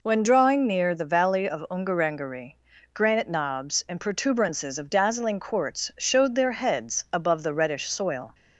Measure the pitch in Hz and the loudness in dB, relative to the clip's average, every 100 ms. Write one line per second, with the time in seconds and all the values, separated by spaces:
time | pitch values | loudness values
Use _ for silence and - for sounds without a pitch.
0 | 220 220 220 262 262 277 254 185 180 165 | 2 2 6 6 6 4 2 2 0 0
1 | 151 170 185 190 190 156 160 180 190 175 | 2 2 4 2 -2 -4 -6 -6 -2 0
2 | 156 147 135 127 123 _ _ - _ - | 0 -2 -8 -10 -14 _ _ -20 _ 0
3 | 220 220 196 165 143 135 139 - - 180 | 2 2 0 -2 -2 -4 -4 -6 -6 -6
4 | 214 190 277 240 196 151 143 135 143 196 | -4 -2 0 2 0 -2 -6 -8 0 2
5 | 202 233 233 202 - 214 135 - - - | 2 0 -2 -4 -2 -2 -2 -4 -8 -6
6 | - 262 269 240 254 220 247 143 113 - | 0 2 2 2 0 0 -2 -2 -4 -8
7 | - 175 170 165 156 147 156 139 - - | -4 -2 0 0 0 0 0 -2 -6 -4
8 | 190 131 110 _ _ | -2 -4 -8 _ _